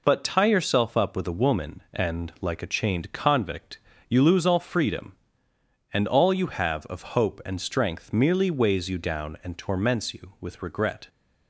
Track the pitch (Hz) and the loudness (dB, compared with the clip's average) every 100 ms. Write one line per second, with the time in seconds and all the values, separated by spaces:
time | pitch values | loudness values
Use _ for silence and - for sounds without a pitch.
0 | - 135 - - 214 202 - 131 117 117 | 2 2 0 2 4 2 2 0 2 0
1 | 98 101 90 85 135 104 76 - _ - | 0 -2 -4 0 2 2 -2 -10 _ -4
2 | 87 82 85 - 90 85 - - 107 90 | -2 -2 -6 -6 -6 -4 -6 -2 0 -2
3 | 82 - 147 143 85 78 _ - _ _ | -4 -2 0 2 -2 -8 _ -20 _ _
4 | _ 123 147 185 165 175 - 175 127 80 | _ 4 6 4 2 0 0 0 0 -2
5 | - _ _ _ _ _ _ _ _ 104 | -10 _ _ _ _ _ _ _ _ -2
6 | 104 131 180 190 185 - 85 78 - 92 | 2 4 4 2 -2 -2 -2 -2 -8 -10
7 | - 123 104 95 - 92 - 135 104 82 | -2 0 0 -2 -8 -6 -4 -2 -2 -4
8 | - 107 147 185 190 143 110 95 87 92 | -2 2 4 4 0 2 2 2 0 -4
9 | 85 78 76 78 90 85 - 92 110 120 | -2 -4 -6 -8 -10 -8 -4 0 0 0
10 | - - 95 _ 90 - 90 - 104 90 | -4 -12 -18 _ -12 -8 -10 -2 -4 -4
11 | - _ _ _ | -18 _ _ _